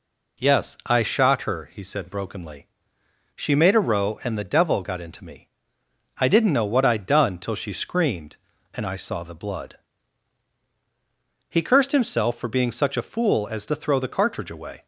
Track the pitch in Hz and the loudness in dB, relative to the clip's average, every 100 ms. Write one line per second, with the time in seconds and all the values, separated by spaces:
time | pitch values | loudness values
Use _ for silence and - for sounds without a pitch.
0 | _ _ _ _ 131 131 - - - 120 | _ _ _ _ 4 4 2 -12 2 2
1 | 110 - 135 135 - 85 78 - 92 101 | 2 2 2 2 -2 -6 -8 -12 -8 -8
2 | 87 101 95 95 82 73 _ _ _ _ | -6 -6 -6 -8 -10 -12 _ _ _ _
3 | _ _ _ - - 143 170 220 143 104 | _ _ _ -8 0 4 4 4 2 2
4 | 101 107 123 110 95 147 170 113 90 90 | 0 -2 -4 -4 0 2 2 0 -2 -8
5 | 85 - 87 71 _ _ _ _ _ _ | -8 -12 -14 -16 _ _ _ _ _ _
6 | _ - 131 208 220 135 104 120 131 113 | _ -2 2 4 4 2 2 2 2 0
7 | 92 147 120 87 - 107 - 92 - 175 | 2 2 2 -2 -6 -6 -6 -8 -4 0
8 | 160 90 76 - _ _ _ - 104 95 | 0 -2 -10 -20 _ _ _ -6 -6 -6
9 | - 92 85 82 104 90 67 - _ _ | -6 -6 -6 -8 -6 -6 -8 -16 _ _
10 | _ _ _ _ _ _ _ _ _ _ | _ _ _ _ _ _ _ _ _ _
11 | _ _ _ _ _ - 160 269 269 285 | _ _ _ _ _ -2 4 4 4 2
12 | 233 120 110 - 117 127 123 - 139 - | 2 0 0 -2 -2 0 0 0 -2 -2
13 | - - 233 123 104 110 - 151 - 135 | -6 -2 2 2 0 -6 -4 -4 0 0
14 | 127 - 220 - 90 80 76 67 | 0 0 -2 -2 -8 -10 -10 -12